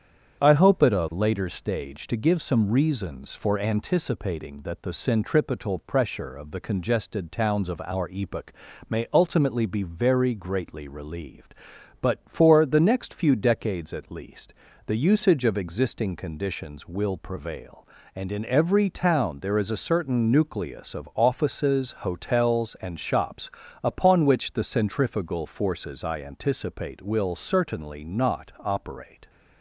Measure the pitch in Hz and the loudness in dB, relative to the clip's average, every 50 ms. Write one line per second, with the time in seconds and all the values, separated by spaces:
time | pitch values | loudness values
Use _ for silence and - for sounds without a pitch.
0 | _ _ _ _ _ _ _ _ 139 147 147 139 185 196 190 - 151 127 107 92 | _ _ _ _ _ _ _ _ 6 6 8 8 8 6 8 6 6 6 6 4
1 | 85 80 82 90 107 107 110 92 95 87 - - _ 104 95 82 71 69 71 - | 0 0 0 0 2 2 2 0 -2 -4 -6 -6 _ -4 -2 -2 -4 -8 -12 -14
2 | - - 123 110 110 156 180 165 - - 139 117 107 98 110 131 156 160 147 117 | -6 -4 -4 0 2 2 2 2 0 2 2 2 4 4 4 2 2 2 0 -2
3 | 104 85 69 65 - - - - - 107 104 101 101 110 107 107 - - 180 175 | -4 -6 -6 -10 -14 -16 -16 -4 -2 0 0 0 0 0 0 -2 0 0 -2 -2
4 | - - 117 - - 101 85 78 71 73 73 71 73 85 87 - - 92 85 - | 0 -2 -4 -4 -2 -4 -4 -4 -6 -10 -12 -10 -8 -8 -8 -6 -6 -6 -6 -2
5 | - - 117 110 104 - - 156 147 - 127 - - 107 95 87 _ - - 135 | 0 2 2 2 0 2 0 0 0 0 -6 -6 -4 -4 -4 -4 _ -2 0 0
6 | 123 - - - 78 67 65 69 76 76 82 92 - - 104 95 85 110 117 117 | 0 0 -4 -10 -10 -10 -10 -12 -12 -10 -10 -10 -4 -2 -4 -2 0 0 -2 -2
7 | - - - 104 87 80 - - 113 107 104 104 95 87 87 82 82 85 95 95 | -2 -4 -8 -8 -8 -6 -4 -2 0 0 0 0 -2 -2 -4 -6 -6 -6 -4 -4
8 | 87 82 92 98 98 - - 80 - - - - - - - - - _ 113 113 | -4 -4 -4 -6 -6 -4 -6 -10 -10 -12 -20 -20 -20 -20 -20 -20 -8 _ -2 -2
9 | 117 - - 156 180 - - 165 143 131 107 120 113 98 98 104 98 87 85 82 | -2 2 4 4 4 4 2 2 2 2 2 0 -2 0 0 -4 -4 -4 -4 0
10 | 120 127 131 127 127 127 120 104 82 90 98 95 87 - - 76 73 71 69 73 | 0 2 2 2 2 0 -2 -4 -6 -4 -4 -4 -4 -6 -10 -12 -12 -10 -12 -10
11 | 73 76 85 85 78 - - - - _ - - - - - - - - - _ | -10 -8 -8 -8 -8 -10 -14 -20 -20 _ -20 -20 -20 -20 -20 -20 -20 -20 -10 _
12 | - 127 110 - _ - - - 165 160 156 151 160 135 135 151 160 196 247 247 | 0 0 0 -2 _ -20 2 4 6 8 8 8 6 4 4 4 4 4 2 0
13 | - - - - - 151 131 107 98 120 117 - - 113 98 87 80 - - 78 | -2 -12 -8 0 2 2 2 4 4 2 2 2 0 -4 -4 -4 -6 -8 -10 -10
14 | - - 87 82 71 - - - - - - _ - - - _ _ - 110 113 | -10 -10 -12 -12 -12 -12 -16 -20 -20 -20 -20 _ -20 -20 -20 _ _ -4 -2 0
15 | 135 180 214 202 - 196 170 131 - 117 95 101 92 82 82 101 131 131 - - | 4 4 4 4 6 4 4 6 4 2 2 0 -4 -4 -2 -2 -2 -2 0 -2
16 | 117 98 87 - - 82 78 76 98 98 87 - - 76 73 69 - - 85 98 | -2 -2 -2 -4 -6 -8 -6 -4 -4 -4 -4 -6 -10 -12 -12 -14 -14 -8 -4 -2
17 | 104 101 95 92 - - 95 82 71 82 78 67 62 62 - - _ _ - - | -2 -2 -2 -4 -6 -10 -10 -8 -6 -8 -8 -8 -12 -16 -20 -20 _ _ -20 -20
18 | - - _ 95 98 90 104 104 110 110 120 143 165 170 196 208 208 196 _ - | -20 -14 _ -8 -6 -4 -4 -4 -2 2 2 2 4 4 2 2 2 0 _ 0
19 | - 180 165 143 113 87 71 71 92 98 104 107 101 90 110 101 - - 165 175 | 0 2 2 2 0 -2 -4 -6 -4 0 0 0 0 0 -4 -6 -2 0 0 0
20 | 165 135 127 120 113 110 120 151 156 - - 107 90 67 62 60 - - - 85 | 0 0 0 2 2 4 4 4 4 2 -2 -6 -6 -6 -8 -8 -10 -8 -8 -8
21 | 76 - _ - 117 127 123 - 156 139 - - 147 139 139 135 131 123 - - | -10 -8 _ 2 2 2 4 2 -2 -2 -2 -2 0 0 0 0 -2 -6 -10 -6
22 | - 101 90 - - - 127 120 120 120 117 117 117 110 - - - 92 85 - | -4 -4 -4 -4 -4 -2 0 2 2 2 0 0 -2 -6 -10 -10 -8 -8 -8 -8
23 | - - 135 117 85 - - - - - - - - - - - - 127 - - | -6 -2 0 -2 -2 -2 -8 -12 -14 -14 -14 -20 -20 -20 -16 -4 -4 -4 -2 4
24 | - 185 185 175 151 139 131 117 - - _ - 110 - - 123 107 101 - - | 4 6 6 6 6 4 4 2 0 -6 _ -4 -4 0 0 0 0 0 0 -2
25 | 135 123 - 107 90 82 90 85 78 - - - 104 95 87 - - 85 69 71 | -2 0 0 -4 -4 -2 -4 -4 -4 -6 -6 -4 -2 -2 -2 -4 -8 -12 -10 -6
26 | - 82 80 76 71 71 69 _ - 143 135 - - 92 - - 87 73 65 - | -6 -6 -4 -6 -8 -12 -14 _ -2 -2 -2 -2 -4 -8 -6 -6 -8 -8 -8 -10
27 | - 101 110 110 101 92 87 - - - - 190 175 - - 80 76 76 73 73 | -6 -2 0 0 0 0 -2 -6 -6 -2 0 0 0 0 -6 -8 -8 -10 -10 -10
28 | 78 82 92 113 131 123 87 - - - - - - 104 98 98 _ - 67 64 | -8 -6 -2 0 0 0 0 -2 -8 -20 -20 -8 -4 -4 -4 -4 _ -10 -12 -12
29 | 65 - - _ - _ _ _ _ _ _ _ | -14 -18 -20 _ -20 _ _ _ _ _ _ _